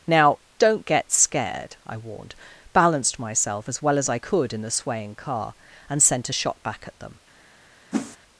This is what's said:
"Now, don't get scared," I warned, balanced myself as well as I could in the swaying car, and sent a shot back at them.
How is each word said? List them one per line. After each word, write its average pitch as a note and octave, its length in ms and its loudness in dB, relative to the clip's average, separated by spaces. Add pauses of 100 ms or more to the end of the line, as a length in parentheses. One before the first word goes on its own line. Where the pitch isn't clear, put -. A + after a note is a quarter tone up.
"Now, D#3 320 6 (180)
don't A3 280 4
get - 260 0
scared," - 640 0 (100)
I - 120 -10
warned, A2 380 -14 (380)
balanced E3 460 2
myself A2 500 -4
as B2+ 140 -8
well D3 160 2
as C3+ 120 0
I B2 100 -2
could C3+ 360 0
in A2 80 -6
the A2+ 100 -8
swaying A2 440 -6
car, A2 400 -6 (340)
and C#3+ 140 2
sent B2+ 260 2
a C3+ 40 -4
shot - 320 -4
back - 240 -8
at - 120 -18
them. - 220 -18 (1200)